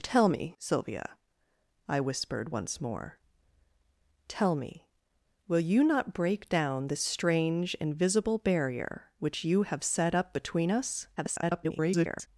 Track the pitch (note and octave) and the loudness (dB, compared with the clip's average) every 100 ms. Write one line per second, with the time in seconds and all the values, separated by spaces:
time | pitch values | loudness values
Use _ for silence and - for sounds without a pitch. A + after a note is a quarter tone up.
0 | - B3+ G#3 C#3 D#3+ - - C#3+ - F#2+ | 4 6 6 4 -2 -8 -2 -2 0 -8
1 | - - _ _ _ _ _ _ - C#3+ | -10 -14 _ _ _ _ _ _ -4 -2
2 | C3+ - - A#2 A2 A2 F#2 - A#2+ G2+ | -2 -4 -6 -6 -4 -4 -6 -6 -6 -6
3 | - - _ _ _ _ _ _ _ _ | -10 -14 _ _ _ _ _ _ _ _
4 | _ _ - - G3 D3+ - - _ _ | _ _ -16 0 0 0 -4 -12 _ _
5 | _ _ _ _ - E3+ E3 A3 D4+ C#4+ | _ _ _ _ 0 0 4 4 6 4
6 | - F#3 F3 G#3 - E3+ C#3+ C3 C#3 D3 | 0 -2 0 0 0 0 2 -2 -2 -2
7 | - - F3 E3 D#3+ E3+ F3 - D3+ D3+ | -4 0 2 4 2 0 -2 -2 -4 0
8 | F#3 G#3 A3 A3 F#3+ F3 C3+ B2 - - | 2 2 2 0 2 2 0 -2 -6 -10
9 | - _ D3+ - D#3+ F#3+ G#3 D3 - - | -16 _ -4 -2 2 2 2 -2 -2 0
10 | E3+ F3 - - - E3+ E3 A3+ C4+ - | 2 0 -2 -6 -2 0 2 0 -2 -8
11 | - - E3 - E3+ E3+ D#3+ - D#3+ F3+ | -10 -8 -6 -2 -2 0 -4 0 0 2
12 | E3 - - | 0 -2 -12